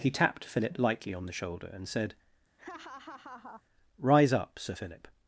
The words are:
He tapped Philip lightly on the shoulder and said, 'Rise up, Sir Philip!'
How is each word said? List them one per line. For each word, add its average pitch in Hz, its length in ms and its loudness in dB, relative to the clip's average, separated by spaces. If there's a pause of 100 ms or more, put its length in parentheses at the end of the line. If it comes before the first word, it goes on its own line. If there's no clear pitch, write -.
He 139 80 2
tapped - 340 2
Philip - 360 -2
lightly 113 340 0
on 90 140 -6
the 90 40 -6
shoulder 87 400 -8
and 92 160 -10
said, 107 280 -4 (1800)
'Rise 139 340 8
up, - 240 -4
Sir - 160 -8
Philip!' 85 380 -12 (180)